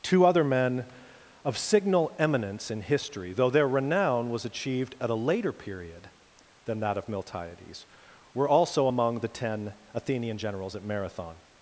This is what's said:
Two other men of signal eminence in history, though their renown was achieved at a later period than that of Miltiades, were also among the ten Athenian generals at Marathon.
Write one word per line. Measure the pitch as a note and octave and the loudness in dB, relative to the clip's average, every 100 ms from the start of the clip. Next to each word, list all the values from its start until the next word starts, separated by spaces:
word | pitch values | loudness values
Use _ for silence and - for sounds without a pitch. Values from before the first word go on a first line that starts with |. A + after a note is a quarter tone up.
Two | - F#3 | 4 6
other | F3+ F3 | 8 6
men | D3 C3 B2+ B2+ B2 - - - - - | 4 2 2 -2 -6 -16 -20 -20 -20 -6
of | D3 A#2 | -4 -4
signal | - G#3 G3 F#3 D#3 - | 2 2 4 2 2 0
eminence | D#3 C#3 G2+ G#2 - | 2 2 0 -6 -6
in | A2 | -8
history, | F2+ C#3+ - G2+ F2+ | 0 0 0 -8 -6
though | F#2 B2+ | 2 4
their | C#3+ C#3+ | 4 4
renown | C3+ C3+ F3+ F3+ A#2+ A#2+ | 2 0 0 2 0 0
was | A#2 | -4
achieved | A#2 - C#3 B2+ B2+ - | -6 -6 -4 -2 -4 -4
at | A#2 | -2
a | |
later | A2+ B2 G#3 G3+ | 0 0 0 -2
period | - - F#2+ E2+ E2 - _ _ _ _ _ | -6 -10 -10 -12 -16 -20 _ _ _ _ _
than | - G#2+ | -6 -2
that | G#2+ G2+ | -2 -2
of | G2+ | -4
Miltiades, | G2+ - F2+ E2+ F2 D#2 - - - - - - | -8 -6 -10 -10 -14 -18 -18 -20 -20 -20 -20 -10
were | B2 C#3 | -2 4
also | D3 E3+ - | 4 4 2
among | C3 B2 A#2 A#2 | 2 4 0 0
the | A2+ | -6
ten | - A#2 G#2+ G#2 G2+ - | -4 -4 -4 -8 -12 -10
Athenian | A#2 - C3 A#2 G#2+ | -8 -4 -4 -4 -4
generals | A2 G2 F#2+ | -6 -6 -8
at | G2 | -8
Marathon. | G#2 G#2 F#2 - E2+ E2 - _ | -6 -4 -4 -8 -12 -14 -20 _